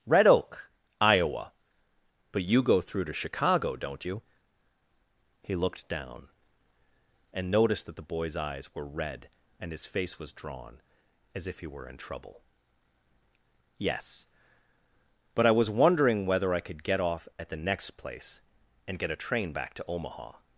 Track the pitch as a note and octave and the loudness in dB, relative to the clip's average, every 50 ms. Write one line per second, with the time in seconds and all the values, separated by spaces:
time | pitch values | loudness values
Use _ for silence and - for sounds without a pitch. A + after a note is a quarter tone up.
0 | _ G#2+ D3 F#3 G#3+ G#3 D3+ E2+ - - - - - _ _ _ _ _ _ _ | _ 6 6 8 10 10 10 8 6 -2 -16 -18 -18 _ _ _ _ _ _ _
1 | G#2+ G#2+ G#2+ F#2 E2+ D2+ C2 A1+ G1+ - _ _ _ _ _ _ _ _ _ _ | 6 6 8 6 4 2 -2 -6 -10 -12 _ _ _ _ _ _ _ _ _ _
2 | _ _ _ _ _ _ - G2+ F2+ F2+ A2+ B2+ B2+ A#2+ G#2 F#2 - - - G2+ | _ _ _ _ _ _ -4 -4 0 4 2 4 6 4 4 4 2 -2 -4 -4
3 | F2+ D2 - - - - - - C#3+ E3+ F#3 E3+ - D2+ C2 B1+ C#2+ C#2 C#2 - | -4 -4 -4 -6 -6 -6 -4 -2 0 2 2 2 0 -4 -4 -4 -6 -8 -8 -6
4 | - F2+ F#2+ A2+ _ _ _ _ _ _ _ _ _ _ _ _ _ _ _ _ | -6 -6 -6 -6 _ _ _ _ _ _ _ _ _ _ _ _ _ _ _ _
5 | _ _ _ _ _ _ _ _ - - F#2+ F2 F2+ F#2 - - - _ F2 D2+ | _ _ _ _ _ _ _ _ -6 -4 -2 0 0 -2 -2 -6 -10 _ -8 -8
6 | C2+ B1+ A#1+ A#1 - - _ _ _ _ _ _ _ _ _ _ _ _ _ _ | -8 -10 -14 -16 -18 -20 _ _ _ _ _ _ _ _ _ _ _ _ _ _
7 | _ _ _ _ _ _ - F#2+ F#2 F#2 F#2+ G#2+ A2+ G#2+ G#2+ - - - E2 - | _ _ _ _ _ _ -8 -6 -4 2 4 4 4 4 2 -2 -4 -10 -14 -14
8 | D#2 - E2+ D#2+ E2 E2 D2+ E2 D#2 D2 C#2+ C2+ C2+ - _ D#2+ D2 C#2+ C#2+ E2 | -10 -6 -4 -4 -4 -4 -4 -4 -6 -6 -6 -8 -12 -12 _ -10 -10 -8 -6 -6
9 | D#2+ D2+ C2+ B1+ C2 - _ _ _ _ _ _ - E2+ D#2+ D2+ - - - G2+ | -6 -6 -8 -12 -16 -20 _ _ _ _ _ _ -10 -8 -8 -8 -10 -4 -4 -4
10 | F#2 F2 - - D#2+ D2 - - - D2+ C#2 B1+ A#1+ A#1 A#1 - _ _ _ _ | -4 -4 -6 -12 -12 -14 -12 -12 -10 -10 -10 -10 -12 -16 -18 -20 _ _ _ _
11 | _ _ _ _ _ _ _ G2 E2+ F#2 - - - D#2 C#2 C#2 B1+ B1+ C2 - | _ _ _ _ _ _ _ -8 -8 -8 -8 -8 -10 -10 -10 -10 -12 -14 -14 -14
12 | - - C2+ B1 - G1+ - - _ _ _ _ _ _ _ _ _ _ _ _ | -10 -10 -10 -10 -10 -14 -20 -20 _ _ _ _ _ _ _ _ _ _ _ _
13 | _ _ _ _ _ _ _ _ _ _ _ _ _ _ _ _ G#2 F2 - - | _ _ _ _ _ _ _ _ _ _ _ _ _ _ _ _ -2 -2 -2 -2
14 | - - - - - _ _ _ _ _ _ _ _ _ _ _ _ _ _ _ | -6 -8 -8 -10 -12 _ _ _ _ _ _ _ _ _ _ _ _ _ _ _
15 | _ _ _ _ _ _ _ - A#2 A#2 A2 A#2 A#2 G#2+ G#2 A2+ C#3 E3+ F3+ D3+ | _ _ _ _ _ _ _ 4 4 6 6 6 4 2 4 4 6 6 6 6
16 | C#3+ B2 A2+ G#2 F#2+ F#2 F#2 F#2 F#2+ F#2 F2+ F2 - - E2+ D2+ - - F#2+ F#2+ | 4 4 4 2 0 0 0 2 2 0 0 -2 -4 -6 -14 -8 -4 -2 0 0
17 | F2+ E2+ E2+ D#2+ - - _ - E2 - E2 D#2 D#2+ F#2+ G2 - - - - - | 0 -2 -2 -4 -10 -16 _ -14 -10 -10 -8 -4 -2 -2 -2 -2 -6 -10 -12 -12
18 | - C2 A#1+ - - - - - _ _ _ _ _ _ _ _ _ - F#2 F2 | -12 -12 -12 -10 -12 -12 -14 -14 _ _ _ _ _ _ _ _ _ -10 -6 -6
19 | F#2+ D#2+ D#2 - - - B2 A#2 G2+ E2+ D2 D2+ B1+ - - - - - F2 E2+ | -4 -6 -6 -8 -6 -4 -4 -2 -4 -4 -6 -6 -8 -8 -10 -12 -8 -6 -6 -6
20 | D#2 C2 - - A1+ A1+ - - _ _ _ | -6 -8 -10 -12 -14 -14 -16 -20 _ _ _